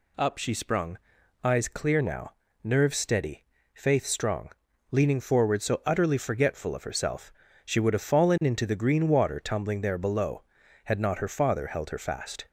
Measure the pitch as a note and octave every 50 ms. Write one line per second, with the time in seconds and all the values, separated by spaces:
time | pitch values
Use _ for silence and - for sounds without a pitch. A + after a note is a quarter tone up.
0 | _ _ _ - - - - - - - A2 - - - A#2 G2+ E2+ E2+ F#2 -
1 | _ _ _ _ _ _ _ _ - B2 B2+ B2 A#2+ - _ - - D3+ D3+ D#3
2 | C3+ F#2+ C#2 B1 - - _ _ _ _ _ _ - A2 B2 C3+ C#3+ C#3+ - -
3 | - - A#2 G2 E2+ D#2 C#2+ - _ _ _ _ _ _ _ - - C#3 C#3+ C3
4 | - - - - - A2 F#2 B1+ - - - _ _ _ _ _ _ _ - C3
5 | D3 C#3+ C#3 B2+ - - C3 B2 A2+ G#2+ G#2 G2+ - - B2 - _ D3 D#3+ F#3
6 | F3 D#3+ C#3+ B2 - - A#2+ A2+ C#3 - - - - F2+ C#2 C2+ - - - -
7 | - D2 - - - - _ _ _ _ _ _ _ - - A2+ A2 A2 G#2 G2+
8 | - - C#3+ D3 E3+ F3+ F3 E3+ D#3+ C3+ A#2+ - A#2 G#2 A2 F#2+ G#2+ B2+ D3 D#3
9 | D#3+ D#3 D3+ C3+ G#2+ D#2+ C#2+ D2 _ - A2 G#2 G2+ G2+ G#2 G2+ G2+ G2+ F#2 F2
10 | F2+ G2+ G2+ G#2+ G2 D#2 B1+ - _ _ _ _ _ _ _ _ _ - A2 G2+
11 | A2 G2+ F#2 - G#2 F#2+ - - D3 C3 G2+ D#2 C#2 - - E2 D#2 - D#2+ -
12 | - - C#2+ B1+ - - - - - _